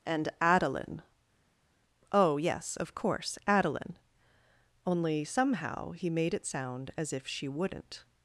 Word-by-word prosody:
"And 155 Hz, -2 st, -1 dB
Adeline." 170 Hz, -3 st, +3 dB, 1.1 s
"Oh 185 Hz, -8 st, +6 dB
yes, 170 Hz, +4 st, -2 dB
of -, -, -6 dB
course, -, -, -2 dB
Adeline." 190 Hz, -7 st, +2 dB, 0.9 s
(Only 165 Hz, -4 st, +1 dB
somehow 255 Hz, -, -1 dB
he 175 Hz, +1 st, -4 dB
made 165 Hz, 0 st, +1 dB
it 205 Hz, -, -3 dB
sound 130 Hz, 0 st, -5 dB
as 160 Hz, -1 st, -3 dB
if 135 Hz, -1 st, -6 dB
she 145 Hz, -, -4 dB
wouldn't.) 165 Hz, +8 st, -6 dB
165 Hz, 125 wpm, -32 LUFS, 150-180 Hz, 1.1 s, Oh